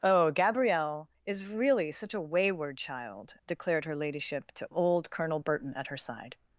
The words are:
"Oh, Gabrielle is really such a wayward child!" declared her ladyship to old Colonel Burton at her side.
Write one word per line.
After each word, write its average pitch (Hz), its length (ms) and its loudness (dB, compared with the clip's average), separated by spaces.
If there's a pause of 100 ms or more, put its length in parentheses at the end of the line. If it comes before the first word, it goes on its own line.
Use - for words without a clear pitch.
"Oh, 180 280 6
Gabrielle 170 760 2 (180)
is 196 200 -6
really 214 440 2
such 208 240 -4
a 202 60 -2
wayward 160 560 0
child!" 113 580 -8 (100)
declared 160 400 0
her 156 100 -4
ladyship 147 580 -4
to - 180 -6
old 175 400 2
Colonel 160 280 -2
Burton 151 380 -2
at 135 120 -6
her 139 100 -6
side. 117 400 -6 (200)